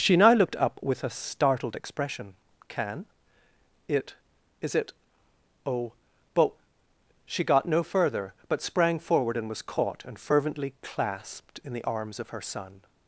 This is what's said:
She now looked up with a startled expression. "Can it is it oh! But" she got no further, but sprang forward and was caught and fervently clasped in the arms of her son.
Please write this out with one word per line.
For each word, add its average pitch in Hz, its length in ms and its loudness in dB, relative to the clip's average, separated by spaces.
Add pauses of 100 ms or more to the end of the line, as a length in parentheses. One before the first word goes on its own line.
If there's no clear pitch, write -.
She 185 160 4
now 214 160 10
looked 214 220 2
up - 260 -2
with 135 220 -2
a 123 80 -4
startled 131 640 0
expression. - 580 -8 (340)
"Can 113 380 -6 (840)
it - 280 -2 (460)
is 156 160 -4
it - 160 -2 (720)
oh! 120 280 -4 (400)
But" 160 180 4 (720)
she - 180 -6
got 139 240 4
no 156 160 2
further, 117 500 0 (140)
but 147 160 -2
sprang 170 380 2
forward 120 360 0
and 110 120 -4
was 110 120 -8
caught - 440 -4
and 117 120 -12
fervently 143 580 0 (100)
clasped - 800 -6
in 127 80 -8
the 120 100 -6
arms 110 380 -6
of 110 100 -8
her 110 100 -8
son. 98 440 -12 (240)